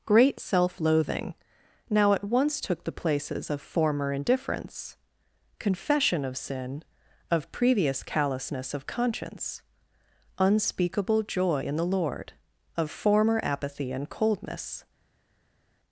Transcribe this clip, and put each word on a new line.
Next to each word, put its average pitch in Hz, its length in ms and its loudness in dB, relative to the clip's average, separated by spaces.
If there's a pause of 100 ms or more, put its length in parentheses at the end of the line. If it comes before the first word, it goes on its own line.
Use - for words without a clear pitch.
Great 247 340 6
self 180 420 0
loathing 160 540 0 (540)
now 208 240 4
at - 100 0
once 247 380 0
took - 220 -2
the 165 80 -2
places 151 580 -2
of 147 120 -2
former 147 520 0
indifference; - 840 -2 (640)
confession 196 680 0
of 131 120 -4
sin, 131 460 -6 (460)
of 165 220 -2
previous 220 500 2
callousness 135 720 -2
of 139 140 -6
conscience; - 760 -4 (760)
unspeakable 202 880 2
joy 180 420 0
in 143 140 -2
the 170 100 0
Lord, 180 460 -2 (440)
of 156 140 0
former 214 520 2
apathy 143 480 -4
and 131 180 -4
coldness. - 760 -2 (1080)